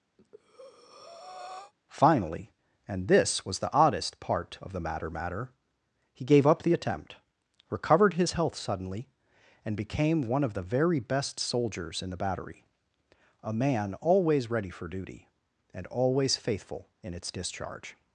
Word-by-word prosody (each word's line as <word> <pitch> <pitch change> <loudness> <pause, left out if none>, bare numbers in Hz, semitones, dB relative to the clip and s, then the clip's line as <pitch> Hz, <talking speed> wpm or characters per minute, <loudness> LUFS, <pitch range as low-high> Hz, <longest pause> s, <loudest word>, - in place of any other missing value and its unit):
Finally, - - +3 0.4
and 95 -2 -6
this - - +5
was - - -4
the - - -4
oddest - - +3
part - - -4
of 95 - -14
the 90 - -5
matter 80 -1 -6
matter, 90 +10 -7 0.6
he 130 - -11
gave 145 +1 +7
up 160 +2 +6
the 170 +1 +3
attempt, 170 - -3 0.5
recovered 205 -5 +5
his 175 -2 +2
health 160 -5 -1
suddenly, 95 +5 -6 0.6
and 110 -1 -5
became 150 +9 0
one 135 +3 0
of 110 -7 -3
the 95 - -5
very 150 - +1
best 135 +4 -3
soldiers 100 -9 -3
in 95 - -8
the 90 - -9
battery, 95 -1 -6 0.8
a 110 - -5
man 110 -5 0
always 155 - +3
ready 110 -6 -3
for 90 - -11
duty, 90 -8 -12 0.5
and - - -11
always 130 +1 +2
faithful - - -7
in 90 - -10
its 85 - -8
discharge. - - -9
115 Hz, 140 wpm, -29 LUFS, 95-145 Hz, 0.8 s, gave